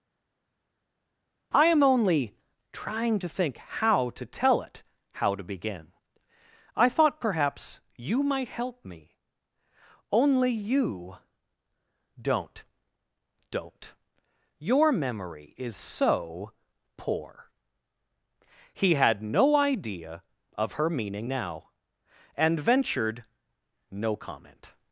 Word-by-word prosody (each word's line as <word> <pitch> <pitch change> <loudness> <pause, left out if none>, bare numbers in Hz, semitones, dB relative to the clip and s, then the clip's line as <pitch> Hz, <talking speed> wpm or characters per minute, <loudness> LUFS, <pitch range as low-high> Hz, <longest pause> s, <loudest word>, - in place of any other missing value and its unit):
"I 305 - +8
am 325 -4 +5
only 190 - +4 0.4
trying 225 -1 -1
to 180 -2 -5
think 160 -7 -2
how 215 - +1
to - - -10
tell - - +2
it - - -17 0.3
how 100 - 0
to 100 -2 -10
begin. 90 -3 -7 0.8
I 245 +2 +6
thought 305 +3 +3
perhaps 160 -11 -2 0.2
you 220 - 0
might 270 -3 -1
help 245 +1 -6
me 80 -4 -16 0.9
only 255 +2 +4
you 210 - -2 1.0
don't - - -3 0.9
don't - - -8 0.7
your 275 - +4
memory 95 - -5
is 120 -5 -7
so 90 +5 -1 0.5
poor." - - -6 1.2
He 185 -4 +3
had 110 -6 +2
no 295 +2 +6
idea 105 - -1 0.3
of 110 +1 -3
her 155 +2 +1
meaning 110 -6 -4
now, 90 - -5 0.7
and 160 0 +3
ventured 125 - +1 0.7
no 105 +1 -3
comment. - - -15
150 Hz, 100 wpm, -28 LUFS, -, 1.2 s, I